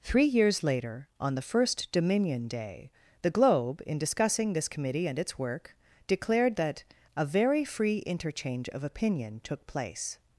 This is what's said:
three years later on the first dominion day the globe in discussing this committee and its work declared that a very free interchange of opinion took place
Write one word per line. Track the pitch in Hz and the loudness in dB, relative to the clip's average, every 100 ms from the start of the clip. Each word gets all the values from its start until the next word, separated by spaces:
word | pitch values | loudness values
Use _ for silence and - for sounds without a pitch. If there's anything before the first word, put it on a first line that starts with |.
three | - 247 | 2 4
years | 294 247 208 202 | 4 6 4 4
later | 156 127 120 113 139 _ | 0 -2 -4 -12 -16 _
on | 139 | -4
the | 131 | -4
first | - 233 247 - - | 0 2 2 0 -2
dominion | 180 170 202 190 127 120 | 0 2 2 0 -2 -4
day | 120 107 87 143 _ _ _ | -8 -8 -14 -18 _ _ _
the | 170 | -2
globe | 202 262 160 120 147 | 4 6 6 2 -6
in | - 151 | -6 -4
discussing | 151 - 220 - 220 | -2 0 0 2 0
this | 165 - | -2 -4
committee | - 135 139 175 | -4 -2 -2 -2
and | 135 | -2
its | 127 - | -6 -4
work | 127 131 - _ _ _ | -6 -6 -10 _ _ _
declared | - 190 - 226 247 208 | -2 -2 2 2 2 2
that | 156 143 - _ _ | -2 -4 -14 _ _
a | - | -4
very | 147 180 240 302 | 0 4 4 4
free | 277 - 214 214 | 0 0 0 0
interchange | - 175 160 - 135 123 120 | -2 -4 -4 -4 -4 -4 -4
of | 135 | -6
opinion | 143 - 220 170 110 110 | -6 0 0 0 -4 -10
took | - 147 - | -8 -8 -6
place | 147 110 - - - _ | -6 -6 -8 -10 -12 _